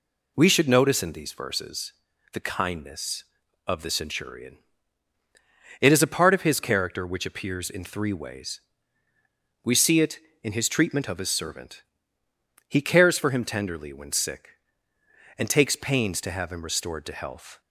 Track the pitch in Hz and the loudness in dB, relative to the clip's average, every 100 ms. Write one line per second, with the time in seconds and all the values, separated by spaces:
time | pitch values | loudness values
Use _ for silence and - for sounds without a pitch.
0 | _ _ _ - 180 - 151 123 139 - | _ _ _ 4 6 6 6 6 6 2
1 | 87 78 76 - 67 - 76 76 - _ | -2 -8 -12 -12 -8 -8 -8 -12 -12 _
2 | _ _ _ - - - 90 85 71 69 | _ _ _ -8 -6 -2 -2 -2 -10 -10
3 | - - _ _ _ _ - 87 - - | -8 -10 _ _ _ _ -4 -4 -2 -4
4 | 76 - 64 62 64 - _ _ _ _ | -4 -8 -10 -14 -18 -20 _ _ _ _
5 | _ _ _ _ _ _ - - 135 151 | _ _ _ _ _ _ -20 4 6 6
6 | 156 - 180 190 165 139 - 101 90 - | 4 6 4 6 2 0 0 0 0 -6
7 | 90 92 92 - 98 90 87 95 82 101 | -6 -6 -6 -8 -6 -6 -6 -10 -10 -4
8 | 104 92 65 64 - - _ _ _ _ | -4 -4 -8 -12 -12 -14 _ _ _ _
9 | _ _ _ _ _ _ 120 123 - 160 | _ _ _ _ _ _ 0 2 4 4
10 | 156 - _ _ 110 107 - - 165 143 | 2 -2 _ _ -6 -2 -2 2 2 0
11 | 131 90 92 - 80 67 64 - _ _ | -4 -6 -4 -4 -6 -12 -16 -20 _ _
12 | _ _ _ _ _ _ _ 151 139 170 | _ _ _ _ _ _ _ -2 4 6
13 | 180 - 143 127 110 107 101 80 73 69 | 6 4 0 -2 -4 -4 -4 -6 -10 -12
14 | 71 - - 65 - _ _ _ _ _ | -6 -4 -4 -8 -16 _ _ _ _ _
15 | _ _ - - 139 156 135 - - 131 | _ _ -20 -8 0 4 4 0 -2 0
16 | 107 87 95 90 85 87 82 - 87 78 | 0 -4 -6 -6 -6 -8 -6 -6 -4 -8
17 | 76 80 73 64 - - _ | -8 -10 -10 -10 -18 -20 _